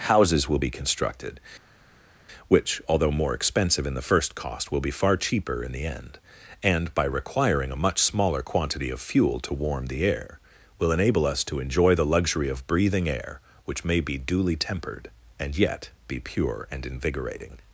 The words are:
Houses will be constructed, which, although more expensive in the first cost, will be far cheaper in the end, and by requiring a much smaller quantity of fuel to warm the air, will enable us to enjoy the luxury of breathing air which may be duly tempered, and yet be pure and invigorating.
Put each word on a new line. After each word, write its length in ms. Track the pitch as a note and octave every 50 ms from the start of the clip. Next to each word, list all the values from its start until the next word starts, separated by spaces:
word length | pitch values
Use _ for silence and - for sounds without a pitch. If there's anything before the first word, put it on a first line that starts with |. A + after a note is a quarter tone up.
| -
Houses 440 | - A2 G#2+ G2+ F2 E2 D2+ C#2+ -
will 100 | D2+
be 140 | C#2 C2+ B1+
constructed, 680 | - - C#2+ - - - - G#1 - - - - - - _ - - - _ _ - _ _ - - - _ _ - _ - - - - -
which, 340 | - F#2 E2+ - - - - -
although 220 | - D#2+ D#2 D#2+ D2
more 240 | D2 D2+ D#2 C#2 A#1+
expensive 540 | - - - - A2+ F#2+ F2 - - C#2
in 80 | C#2+ C2+
the 100 | B1 -
first 300 | - F#2+ E2+ - - -
cost, 340 | - - B1+ A1 - - -
will 100 | - C#2
be 120 | B1+ C#2+
far 240 | D2 - - G2 G2
cheaper 480 | G2 - - C3 G#2+ - - C2 A#1+ A#1+
in 80 | B1+
the 120 | B1+ C2+ D2+
end, 360 | D#2+ A#1+ - - - - - _ - - - - - - _
and 320 | - G2+ F2+ E2 E2+ E2 -
by 120 | - C#2+
requiring 680 | C#2 C2+ C#2 - - - C3+ C#3 A#2 E2 C#2 C2 C2
a 100 | C2 C#2
much 160 | E2+ F#2+ -
smaller 460 | - - - - G#2 G2+ F#2 D2+ C2+ C2+
quantity 440 | - - F#2 D#2 C#2+ - D2+ C#2 B1
of 100 | B1+ B1
fuel 380 | - - - C#3 G#2+ C2+ A#1+ B1
to 140 | - - D2
warm 320 | C#2 D2 D2+ C#2+ C2 B1+
the 200 | B1+ C2 C2+ F2
air, 340 | G2+ C#2+ A1+ - - - - _ - - - - _ _
will 140 | - F2 E2
enable 340 | E2 E2 G2 A#2 A2 E2 D2+
us 180 | C#2+ C#2 - -
to 140 | - D2+
enjoy 380 | C#2 C2 C2+ C2+ F2 F2 F#2 F#2
the 100 | E2 D#2
luxury 420 | D2 D#2+ F2 F2 - - D#2+ C#2+
of 200 | C2+ C2+ C2+ -
breathing 420 | - E2 F2 G2+ G2 F#2+ F#2+ F2 D#2+
air 320 | C2+ A#1 - - - - _ _ - - _
which 180 | - C#2+ - -
may 160 | E2+ E2+ E2+
be 200 | D2+ C#2+ C#2 C2+
duly 360 | C2 - F2+ F#2 F#2+ F2+ E2
tempered, 540 | D2+ - - G2 E2+ - - - - - - _ _ _ - - -
and 180 | C#2+ C#2 C#2
yet 320 | E2+ G#2 - - - - - - _ _
be 140 | - C2+ B1+
pure 480 | - - - - D#2+ B1 A1 G#1 - -
and 160 | C#2+ C2+ C2
invigorating. 720 | C2+ C2 B1+ - - C2+ C2+ B1+ A1+ - - - - - - - -